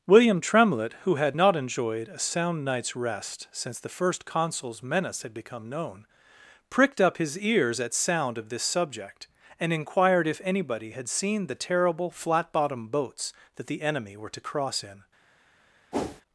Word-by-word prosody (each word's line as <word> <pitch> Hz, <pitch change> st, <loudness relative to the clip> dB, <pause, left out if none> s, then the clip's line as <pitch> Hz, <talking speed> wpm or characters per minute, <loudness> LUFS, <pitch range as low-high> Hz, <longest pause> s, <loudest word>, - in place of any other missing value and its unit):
William 210 Hz, -2 st, +9 dB
Tremlett, 190 Hz, -, +5 dB
who 185 Hz, -3 st, +3 dB
had 150 Hz, 0 st, +1 dB
not 190 Hz, +1 st, +6 dB
enjoyed 115 Hz, -4 st, -3 dB
a -, -, -16 dB
sound 170 Hz, -3 st, -1 dB
night's 130 Hz, -4 st, -2 dB
rest 120 Hz, -2 st, -6 dB
since -, -, -7 dB
the -, -, -9 dB
First 180 Hz, -1 st, -2 dB
Consul's 160 Hz, -8 st, -3 dB
menace 180 Hz, +9 st, -2 dB
had 130 Hz, -4 st, -12 dB
become 115 Hz, 0 st, -12 dB
known, 120 Hz, -, -8 dB, 0.6 s
pricked 270 Hz, -3 st, +4 dB
up 180 Hz, -3 st, +5 dB
his 165 Hz, -2 st, -2 dB
ears 195 Hz, -, +2 dB
at 120 Hz, -1 st, -3 dB
sound 160 Hz, -10 st, +1 dB
of 110 Hz, -2 st, -9 dB
this 120 Hz, -2 st, -5 dB
subject, 135 Hz, -, -2 dB, 0.3 s
and 170 Hz, 0 st, 0 dB
inquired 175 Hz, +2 st, +3 dB
if 155 Hz, -, -1 dB
anybody 180 Hz, -, -2 dB
had 125 Hz, 0 st, -9 dB
seen 200 Hz, -, 0 dB
the -, -, -6 dB
terrible 180 Hz, -1 st, 0 dB
flat 165 Hz, 0 st, -1 dB
bottomed 140 Hz, -9 st, -1 dB
boats 145 Hz, -5 st, -3 dB, 0.2 s
that -, -, -12 dB
the 150 Hz, +3 st, -6 dB
enemy 140 Hz, -10 st, -3 dB
were 105 Hz, 0 st, -12 dB
to -, -, -11 dB
cross 140 Hz, -3 st, -3 dB
in. 100 Hz, -1 st, -18 dB
150 Hz, 165 wpm, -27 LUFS, 120-180 Hz, 0.6 s, William